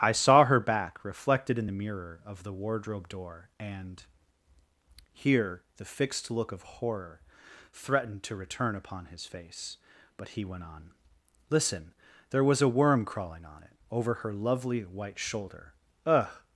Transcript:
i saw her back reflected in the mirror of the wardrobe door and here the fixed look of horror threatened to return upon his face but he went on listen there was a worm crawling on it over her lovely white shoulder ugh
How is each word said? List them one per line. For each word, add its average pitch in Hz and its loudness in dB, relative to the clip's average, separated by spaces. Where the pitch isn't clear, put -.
i 110 4
saw 139 10
her 123 6
back 104 -2
reflected 127 0
in 110 -2
the 98 -4
mirror 95 -8
of 98 -14
the 101 -8
wardrobe 104 -6
door 90 -14
and 95 -12
here 107 0
the 104 -16
fixed - -6
look 113 -4
of 90 -14
horror 95 -8
threatened 120 -2
to 110 -8
return 101 -4
upon 92 -12
his 87 -14
face - -16
but 98 -12
he 107 -6
went 90 -10
on 80 -18
listen 95 -2
there 135 2
was 139 6
a 139 6
worm 131 4
crawling 85 -8
on 78 -20
it - -20
over 117 0
her 110 -6
lovely 120 -2
white 98 -10
shoulder - -8
ugh 143 4